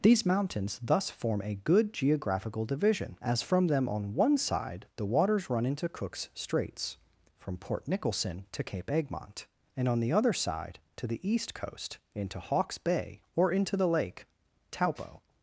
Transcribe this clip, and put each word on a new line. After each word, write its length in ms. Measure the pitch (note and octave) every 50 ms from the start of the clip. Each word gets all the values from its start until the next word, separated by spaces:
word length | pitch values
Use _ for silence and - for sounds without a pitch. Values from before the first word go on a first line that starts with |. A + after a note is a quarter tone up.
These 240 | - A3 A#3+ A3 -
mountains 540 | F3+ F#3 G3+ G3+ F#3 - G#2 F#2+ G2 - -
thus 300 | A#2+ A#2 D3 F#3+ - -
form 320 | - - - A2+ G#2+ G#2 G2
a 160 | G#2+ G#2 G2+
good 340 | - D3 E3+ G#3 A3+ G#3 -
geographical 720 | - C3 C#3 D3+ D3+ - G#2+ F#2+ - - A2+ - A2 A2
division, 520 | G#2+ C#3 D3 G3 G#3+ G#3+ - - - F2+ -
as 220 | - A#2+ B2 - -
from 240 | - F3+ F3+ F#3
them 200 | E3+ D3 C3+ C3
on 280 | G#2 G#2 G#2+ G2+ G2+ G#2
one 200 | C#3 G#3 C#4+ D4
side 520 | C4+ - - G2 E2+ - - F2+ F#2 - - _
the 100 | - -
waters 440 | G2 A2+ C#3+ F3+ G#3 G#3+ G3+ F3 -
run 140 | B2 A2+ A#2
into 240 | B2+ C#3+ C#3 E3+
Cook's 420 | E3+ - - G#2 F2 - - - - _
Straits, 640 | - - - - D#3 F#2 - - - - - - _ _ _ _ _ _ _ _
from 200 | _ - - F2+
Port 300 | F2 - - G#2+ - -
Nicholson 580 | C3+ F3 G3+ - A2+ G2+ - - F2+ E2 F#2 G2 _
to 120 | - - -
Cape 260 | - - F#2 - -
Egmont, 560 | C#3 D#3+ D3+ C3 - - - - - - - _ _ _ _ _ _
and 100 | C3 B2+
on 120 | B2+ A#2+ A#2+
the 120 | A2+ A#2
other 220 | D3+ G#3 A#3+ A#3+ -
side 460 | - - - D#2+ D#2+ E2 E2+ - - _ _ _
to 100 | - -
the 140 | A2 A#2 - -
east 260 | G3 A3+ A#3 - - -
coast, 460 | - - - - - - - - - _ _ _
into 240 | G#2+ G2+ F#2 - F#2
Hawke's 400 | - - C3+ D#3+ F#3 - - -
Bay, 440 | _ E3 F3+ C#3 - F2+ - - _ _ _
or 160 | E3 F#3 F3
into 240 | E3+ G3 G3 - -
the 140 | F#3+ F#3+ E3+
lake 380 | E3 D#3+ A2 F2+ - - - _ _ _ _ _ _ _ _ _
Taupo. 500 | - - F3+ F3 - - - - - - _ _ _ _